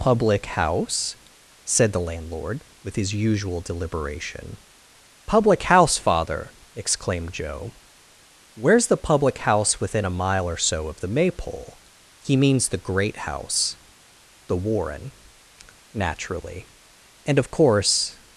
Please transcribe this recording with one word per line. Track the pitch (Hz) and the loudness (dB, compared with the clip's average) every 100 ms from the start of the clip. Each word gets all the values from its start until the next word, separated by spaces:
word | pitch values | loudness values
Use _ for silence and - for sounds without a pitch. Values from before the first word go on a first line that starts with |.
'Public | 131 120 110 101 - | 4 4 4 2 0
house?' | - 80 90 233 - - - - - _ - | -2 0 0 -2 -4 -6 -10 -20 -20 _ -16
said | - - 113 | -2 2 2
the | 95 | 2
landlord, | 85 82 80 82 73 131 - - | -4 -6 -8 -8 -6 -8 -10 -14
with | 98 | -8
his | 117 98 | -4 -2
usual | 104 110 107 98 87 | 0 0 0 -2 -6
deliberation. | - 85 85 82 73 76 - - - - - - - - _ - - | -6 -6 -4 -4 -6 -8 -10 -12 -14 -18 -20 -20 -20 -20 _ -18 2
'Public | 214 214 175 | 4 4 2
house, | - 180 160 - | 6 6 6 2
father!' | - 82 82 76 - - - | 0 0 -2 -6 -8 -18 -18
exclaimed | 117 - - - 87 82 | -10 -6 -4 -2 -4 -6
Joe, | - 78 71 107 - - - _ _ _ _ _ | -8 -8 -8 -12 -14 -20 -20 _ _ _ _ _
'where's | - 127 233 - | -4 4 4 4
the | 180 | 0
public | - 143 139 - | 2 2 2 0
house | - 107 104 - | 0 2 2 -2
within | 104 110 95 | -2 0 -2
a | 90 | -2
mile | 92 95 90 | 0 0 -2
or | 82 | -2
so | - 80 78 | -2 -2 -6
of | 73 | -8
the | 92 | -4
Maypole? | 127 180 - - - - - - _ - - | 0 0 -2 -10 -10 -14 -20 -20 _ -20 -12
He | - 135 | 0 4
means | 139 131 - | 6 4 2
the | 104 | -4
great | - 95 104 - - | -2 0 0 -4 -8
house | 69 - - - - - - - - - - - | -8 -4 -2 -2 -6 -20 -20 -20 -20 -20 -20 -4
the | 92 | -2
Warren | 104 107 78 71 127 - - - _ - - - _ | 0 -2 -2 -8 -14 -18 -20 -20 _ -20 -20 -20 _
naturally | 113 90 78 - 87 - 90 - - _ _ _ _ - | -4 -2 -4 -8 -8 -8 -14 -16 -20 _ _ _ _ 0
and | 139 | 0
of | 127 | 0
course. | - 147 104 - - - - - | 4 6 6 2 0 -2 -10 -20